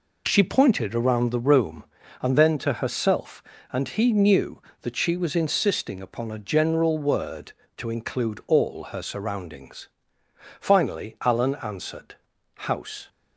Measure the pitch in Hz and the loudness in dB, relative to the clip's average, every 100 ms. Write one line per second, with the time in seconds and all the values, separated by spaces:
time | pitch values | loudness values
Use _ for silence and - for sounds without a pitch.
0 | _ _ - - 196 - 277 - 107 117 | _ _ 0 2 4 4 4 4 0 0
1 | 123 120 120 120 123 143 87 - - _ | 2 2 0 0 4 4 4 -8 -18 _
2 | - - 127 131 160 151 - 120 127 - | -20 -6 0 4 4 4 -2 -2 -4 -2
3 | 196 175 - - - - - 127 143 - | 0 0 -4 -20 -20 -20 -6 -4 -2 0
4 | 240 208 202 185 73 73 - _ 123 - | 2 4 4 4 0 -10 -20 _ -8 -4
5 | - 175 170 170 160 - 208 - - 95 | -2 -2 -2 0 -2 0 -2 -2 -6 -10
6 | 95 - 117 107 101 151 156 160 165 156 | -10 -8 -6 -8 0 2 2 2 0 0
7 | 143 117 78 78 76 - _ - 117 113 | 0 0 -2 -8 -12 -20 _ -10 -6 -6
8 | 113 131 117 107 - 156 117 80 78 95 | -4 -2 -2 -4 2 2 2 -6 -8 -8
9 | - 107 104 101 87 71 67 - - _ | -8 -6 -4 -6 -8 -12 -16 -18 -20 _
10 | _ _ _ _ - - - 196 120 80 | _ _ _ _ -20 -14 4 4 4 -2
11 | 104 - 123 117 131 139 113 98 - 73 | -8 -2 0 2 2 0 -6 -8 -10 -14
12 | _ - _ _ _ - - 95 65 - | _ -20 _ _ _ -12 -4 -4 -6 -16
13 | - _ _ | -18 _ _